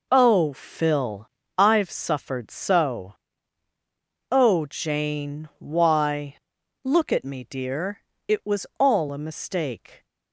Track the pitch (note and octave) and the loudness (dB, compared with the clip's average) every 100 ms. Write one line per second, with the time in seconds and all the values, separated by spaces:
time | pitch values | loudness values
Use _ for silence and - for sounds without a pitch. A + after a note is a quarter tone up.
0 | _ C4+ B3 G3+ D#3 C3+ - - D#3+ D3 | _ 4 6 4 2 -4 -18 -2 0 0
1 | B2 G#2 A2 _ _ - G#3 A3 G3 - | -2 -6 -14 _ _ 4 4 4 0 -8
2 | - D3+ - C3 A2+ - - F3+ D3 A#2 | -4 -4 -2 -8 -8 -12 2 2 2 -4
3 | F#2 - _ _ _ _ _ _ _ _ | -10 -18 _ _ _ _ _ _ _ _
4 | _ _ _ C4+ B3 F3+ D3 - D#3 D3+ | _ _ _ 2 4 2 -2 -6 -4 -2
5 | D3+ D3+ C#3+ D3 D#3 _ C#3+ D#3+ E3 D#3 | -2 -4 -6 -8 -12 _ -6 2 4 4
6 | D3 D3 C#3+ - _ _ _ _ C4 D#4+ | 0 -2 -8 -16 _ _ _ _ 0 0
7 | - F#3 C3 C3 B2 C3+ B2+ C#3 F#3+ G#3 | 2 -2 -2 -10 -8 -6 -4 -4 -6 -8
8 | _ _ - G#3+ - G3+ - _ C#4 G#3+ | _ _ -4 -4 -2 -4 -6 _ 0 2
9 | D3 C#3+ D#3 - - F3+ D3 A2 - - | -2 -6 -8 -10 -6 -4 -4 -6 -14 -20
10 | _ _ _ | _ _ _